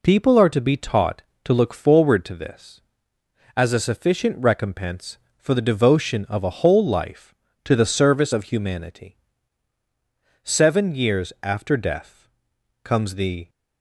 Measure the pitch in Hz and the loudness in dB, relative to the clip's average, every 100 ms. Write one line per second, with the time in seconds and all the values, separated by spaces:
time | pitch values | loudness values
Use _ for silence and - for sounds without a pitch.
0 | - 208 262 247 180 143 123 139 - 110 | 2 2 4 4 4 2 -2 -4 -2 0
1 | 85 - _ _ - 123 117 - 147 156 | 0 -4 _ _ -2 0 0 0 4 4
2 | 151 104 - 87 - - - - _ _ | 4 2 -2 -14 -14 -16 -20 -20 _ _
3 | _ _ _ _ _ - 127 117 - 113 | _ _ _ _ _ -2 0 0 -2 -2
4 | 175 180 233 120 123 107 104 92 90 90 | -2 0 -4 0 0 0 -4 -8 -10 -10
5 | - - _ _ - 127 117 104 120 156 | -14 -20 _ _ -4 -2 0 2 4 4
6 | - 113 101 104 92 - 170 202 190 90 | 0 -8 -6 -6 -6 0 2 2 2 -4
7 | 82 - _ _ _ _ - 123 110 - | -6 -14 _ _ _ _ 0 2 2 2
8 | 143 139 147 113 - 117 98 90 82 - | 2 2 -2 -4 -4 -6 -6 -8 -12 -18
9 | 98 _ _ _ _ _ _ _ _ _ | -20 _ _ _ _ _ _ _ _ _
10 | _ _ _ _ - - 156 170 196 135 | _ _ _ _ -8 2 2 2 -4 -2
11 | 120 98 87 - 98 104 - 139 95 76 | -2 -2 -4 -10 -8 -8 -4 -4 -2 -6
12 | - _ _ _ _ _ _ _ - 113 | -12 _ _ _ _ _ _ _ -4 -4
13 | 104 95 95 87 87 _ _ _ | -2 -6 -6 -6 -14 _ _ _